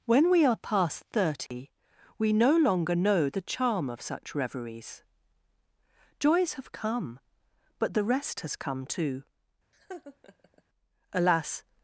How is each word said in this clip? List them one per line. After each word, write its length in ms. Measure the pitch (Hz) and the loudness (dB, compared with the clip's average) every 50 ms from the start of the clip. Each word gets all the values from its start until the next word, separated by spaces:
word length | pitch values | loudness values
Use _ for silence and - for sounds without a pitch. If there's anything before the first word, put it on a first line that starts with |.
| _ | _
When 260 | - 233 277 311 349 | 4 4 4 6 6
we 120 | 359 349 311 | 6 6 6
are 140 | 262 226 | 4 2
past 460 | - - - 220 196 180 156 - - - _ | 0 -2 0 2 2 2 0 -2 -8 -16 _
thirty 580 | - 151 190 160 143 - - - 127 123 135 _ _ _ _ _ _ _ - - _ | 0 0 0 0 0 -4 -8 -10 -10 -12 -12 _ _ _ _ _ _ _ -20 -20 _
we 160 | _ 220 220 214 | _ 0 2 4
no 240 | 214 226 262 320 | 4 4 4 4
longer 380 | 339 311 233 185 180 165 160 175 | 4 4 4 2 2 0 0 0
know 340 | 170 180 208 208 180 147 139 | 2 2 2 2 2 2 0
the 140 | - 196 - | -2 -6 -8
charm 440 | - - - 254 247 220 190 151 | -8 -4 -2 -2 0 0 -2 -2
of 140 | 127 120 - | -4 -6 -8
such 320 | - - 143 - _ - - | -8 -10 -10 -10 _ -8 -4
reveries: 720 | 147 131 123 - 127 120 117 113 117 - - - - _ _ _ _ _ _ _ _ _ _ _ _ _ _ _ _ _ _ _ _ _ _ _ _ | -4 -4 -4 -4 -8 -8 -8 -10 -12 -14 -16 -20 -20 _ _ _ _ _ _ _ _ _ _ _ _ _ _ _ _ _ _ _ _ _ _ _ _
joys 340 | - 294 320 359 370 330 - | 2 2 4 2 0 -2 -4
have 180 | - - - | -12 -12 -14
come, 480 | - - - 214 233 247 180 117 117 135 _ _ _ _ _ _ _ _ _ _ _ | -12 -6 -4 -4 -2 -2 -4 -6 -8 -12 _ _ _ _ _ _ _ _ _ _ _
but 160 | _ - - 175 | _ -4 0 0
the 100 | 208 208 | 0 0
rest 360 | 214 247 285 - - - - | 2 0 0 -2 -6 -10 -8
has 160 | - 151 - | -8 -10 -10
come 320 | _ - 147 135 131 131 | _ -6 -6 -6 -6 -6
too, 340 | - - - 165 143 131 135 - _ _ _ _ _ _ _ _ _ _ _ _ _ 370 302 _ 285 262 _ - - 196 _ _ _ _ _ _ _ _ _ _ _ _ _ _ _ | -8 -4 -4 -2 -2 -4 -6 -10 _ _ _ _ _ _ _ _ _ _ _ _ _ -14 -14 _ -18 -20 _ -20 -20 _ _ _ _ _ _ _ _ _ _ _ _ _ _ _ _
alas 520 | - 185 175 180 170 165 156 - - - _ _ _ _ | -2 0 2 4 2 2 0 -6 -12 -12 _ _ _ _